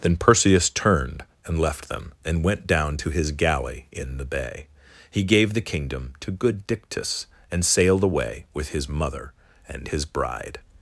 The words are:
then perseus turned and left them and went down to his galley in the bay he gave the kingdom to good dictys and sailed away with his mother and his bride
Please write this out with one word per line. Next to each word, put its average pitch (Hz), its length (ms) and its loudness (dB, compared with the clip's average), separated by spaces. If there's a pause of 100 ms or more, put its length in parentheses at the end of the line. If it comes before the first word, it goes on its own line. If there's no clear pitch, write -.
then 85 160 2
perseus 95 520 6
turned 71 540 0 (220)
and 82 140 -2
left 80 300 -2
them - 240 -12 (120)
and 82 180 0
went 101 240 0
down 76 300 0
to 82 120 -4
his 78 220 -2
galley 71 600 -2
in 65 260 -8
the 69 80 -8
bay 67 420 -8 (420)
he 101 140 -2
gave 107 300 4
the 110 80 0
kingdom 65 600 -6
to - 100 -6
good 104 360 -2
dictys - 580 -6 (260)
and 87 140 0
sailed 95 380 4
away 67 500 -2
with 73 160 -4
his 71 180 -4
mother 71 460 -4 (340)
and - 200 -12
his 76 200 -2
bride 62 540 -6 (220)